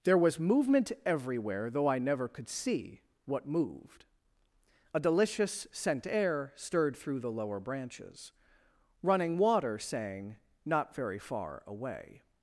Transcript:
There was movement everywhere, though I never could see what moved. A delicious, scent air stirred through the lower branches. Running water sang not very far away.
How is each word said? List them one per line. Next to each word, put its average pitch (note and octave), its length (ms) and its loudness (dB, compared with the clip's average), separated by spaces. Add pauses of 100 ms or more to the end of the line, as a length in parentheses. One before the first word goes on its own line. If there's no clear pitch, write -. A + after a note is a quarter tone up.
There F#3 140 6
was E3+ 220 6
movement B3+ 520 4 (140)
everywhere, A#2+ 640 0
though C#3+ 180 2
I C3 120 4
never B2+ 280 0
could - 220 -10
see - 520 -4 (240)
what C3+ 220 -4
moved. C#3+ 580 -4 (880)
A D#3+ 60 0
delicious, F#3+ 720 0
scent - 360 -4
air E3 480 0
stirred D#3 400 0
through C#3 240 -6
the A#2 120 -4
lower G#2+ 280 -4
branches. B2 720 -10 (720)
Running F3 340 2
water F3+ 400 4
sang G#2 600 -8 (280)
not D3+ 300 0
very G#2 240 -4
far F2+ 480 -8
away. G#2+ 540 -12 (220)